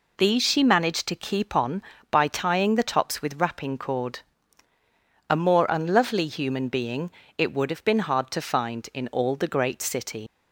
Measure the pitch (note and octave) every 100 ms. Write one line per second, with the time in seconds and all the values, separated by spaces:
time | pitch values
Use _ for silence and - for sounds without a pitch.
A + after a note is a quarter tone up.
0 | _ - G3 A#3+ - D4 C4+ F3+ E3 E3
1 | - E3+ - G3+ G#3+ D#3+ B2 F#3 - -
2 | _ D3+ D3 - F3+ F3+ G3+ A3 - -
3 | - - D3+ C#3 E3+ - C#3 C3+ - C3
4 | B2 A#2+ _ _ _ _ _ _ _ _
5 | _ _ - D#3 F3 F3 E3+ D#3+ E3 G#3
6 | B3+ G#3 D#3 C#3+ C3+ C3 B2+ C3 A#2 B2
7 | F3 - - - D#3+ C3+ C3+ E3 - A3
8 | D#3+ C3 B2+ - - C3+ A#2 A#2 - C3+
9 | B2 B2 B2 C#3 E3+ C#3+ B2+ F2+ - B2+
10 | - A2+ A2 _ _